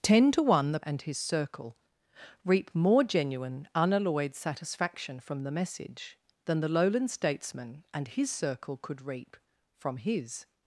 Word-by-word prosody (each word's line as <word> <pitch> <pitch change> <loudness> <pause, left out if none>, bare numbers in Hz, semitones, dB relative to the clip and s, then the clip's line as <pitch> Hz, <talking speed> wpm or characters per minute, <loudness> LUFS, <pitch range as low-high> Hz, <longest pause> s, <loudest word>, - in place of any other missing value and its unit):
Ten 230 +7 +8
to 330 - +4
one 160 - +5
the 155 - -1
and 145 -3 -5
his 145 -4 -5
circle 140 -7 -3 0.7
reap 190 0 +2
more 200 +12 +6
genuine, 140 - -2
unalloyed 165 -5 +2
satisfaction 155 -2 -5
from 135 +2 -7
the 140 - -5
message 185 - -6 0.3
than 165 -2 +1
the 155 0 -1
lowland 195 +10 +3
statesman 140 - -4
and 145 -3 -5
his 275 +1 -1
circle 135 - -4
could 135 0 -10
reap 135 -2 -10 0.4
from 130 -2 -5
his. 170 - -4
155 Hz, 145 wpm, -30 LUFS, 140-190 Hz, 0.7 s, Ten